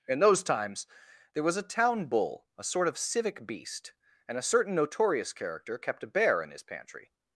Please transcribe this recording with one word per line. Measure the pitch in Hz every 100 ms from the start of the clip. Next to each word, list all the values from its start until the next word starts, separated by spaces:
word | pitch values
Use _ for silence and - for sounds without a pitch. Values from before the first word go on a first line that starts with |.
| -
In | 131
those | 208 185
times | - 120 104 98 - - - - _
there | 151
was | 156 180
a |
town | 196 - 240 226 147
bull, | 117 85 - _ -
a |
sort | - 180 175
of | -
civic | - 233 226 -
beast; | 110 101 - - - _ _ _ -
and | 120
a |
certain | - 233 196
notorious | 175 147 - 220 139 98
character | - 92 80 - 120
kept | - -
a | 110
bear | - 214 90
in | 76
his | 71
pantry. | - 78 - 64 - _ _